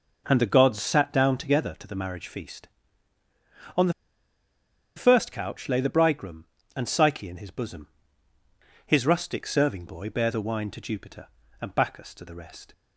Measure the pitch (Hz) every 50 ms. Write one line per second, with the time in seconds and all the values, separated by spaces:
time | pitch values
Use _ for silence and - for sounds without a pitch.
0 | _ _ _ _ _ - 139 123 120 98 - 131 131 131 107 104 - - - 151
1 | - - - 135 131 135 135 131 - 135 143 156 131 95 78 - - 95 98 95
2 | 95 92 92 87 - - - 104 80 - - - - _ _ _ _ _ _ _
3 | _ _ _ _ _ _ _ _ _ _ _ - - - - - 185 180 165 _
4 | _ _ _ _ _ _ _ _ _ _ _ _ _ _ _ _ _ _ _ -
5 | - 247 254 233 - - - - 92 95 - - - - 131 127 127 131 - 160
6 | 165 160 151 147 - 90 80 80 80 _ _ _ _ _ _ 139 123 - - -
7 | 160 151 143 - 104 87 90 90 104 95 - - 120 - - 78 76 _ _ _
8 | _ _ _ _ _ _ _ _ _ _ _ _ _ _ _ _ _ _ 156 139
9 | 117 143 170 165 - - - - - - - 139 147 143 101 90 87 - 90 82
10 | 95 110 - 120 117 117 117 113 98 110 113 107 107 101 - - - - 110 101
11 | - 95 - - - _ _ _ _ _ _ _ 120 101 - - 127 - - -
12 | - - - - 90 87 85 85 82 82 - - - - _ _ _ _ _